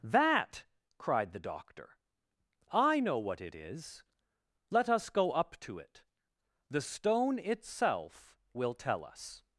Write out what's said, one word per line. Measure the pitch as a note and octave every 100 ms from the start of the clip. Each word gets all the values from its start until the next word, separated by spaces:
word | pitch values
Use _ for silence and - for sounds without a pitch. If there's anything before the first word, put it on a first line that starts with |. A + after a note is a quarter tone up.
"That!" | A2+ B3 D#4 C#4+ - - - _ _ _
cried | - B2 G2+
the | F#2
doctor; | E2+ D2+ - - A1+ - _ _ _ _ _ _ _
"I | G#3 C#4+ D4+
know | A#3 B2+
what | G2+ F2+
it | F2+
is; | E2 D#2 D#3 - - _ _ _ _ _ _ _
let | A3+ A#3+
us | A#3 -
go | G#3 F#3
up | C3 - -
to | - F2+
it; | C#2+ - _ _ _ _ _ _ _
the | C#3+
stone | - - G#3 A3+ C4 B3+
itself | F#3 A3+ - - A3 F#2+ D#2 - - _ _
will | A#2+ B2
tell | A#2+ C3+ F#2+
us." | D2+ - - - _